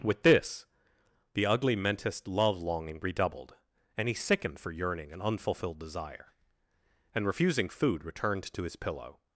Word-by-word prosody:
With - - 0
this, - - +7 0.7
the 105 - +3
ugly 120 +4 +4
mentist 100 0 -1
love 100 -1 +3
longing 80 -2 -4
redoubled 80 -7 -2 0.4
and 110 +2 0
he 120 - +1
sickened 200 - +1
for 90 - -8
yearning 85 -3 -4
and 85 +3 -12
unfulfilled 100 -5 -2
desire; 80 -2 -10 0.8
and 105 -3 0
refusing 135 - +2
food - - 0
returned 100 -3 -2
to 90 0 -7
his 85 - -6
pillow. - - -8
95 Hz, 150 wpm, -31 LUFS, 85-105 Hz, 0.8 s, this